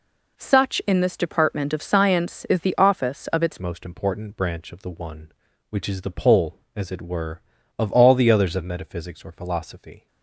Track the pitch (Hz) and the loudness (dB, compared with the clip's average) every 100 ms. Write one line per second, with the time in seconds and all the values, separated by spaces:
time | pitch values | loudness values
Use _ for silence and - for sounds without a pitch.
0 | _ _ _ _ - 262 269 - - 185 | _ _ _ _ 2 2 4 -4 0 0
1 | 180 - 170 - 156 147 143 151 - 202 | 0 -2 -4 0 0 0 -4 -4 0 2
2 | 196 180 175 - - 180 190 - 196 190 | 4 2 -2 -10 -2 0 0 2 2 2
3 | 127 131 - 156 165 - 90 87 92 - | -4 -6 -4 -2 -2 -4 -6 -6 -10 -4
4 | 101 95 107 - 90 85 - 87 92 87 | -2 -2 -8 -4 -4 -4 -10 -12 -12 -8
5 | 82 78 80 _ _ _ _ 104 - 92 | -10 -10 -16 _ _ _ _ -6 -4 -6
6 | - - 127 107 80 _ _ - 95 87 | -6 0 4 4 2 _ _ -10 -8 -8
7 | 87 87 80 80 _ _ _ - 104 123 | -6 -6 -6 -8 _ _ _ -6 0 6
8 | 123 127 117 107 95 90 87 87 - 90 | 6 6 4 4 2 0 -4 -8 -8 -8
9 | 85 82 95 - 90 85 - 87 82 80 | -10 -12 -16 -12 -6 -6 -6 -18 -18 -20
10 | _ _ | _ _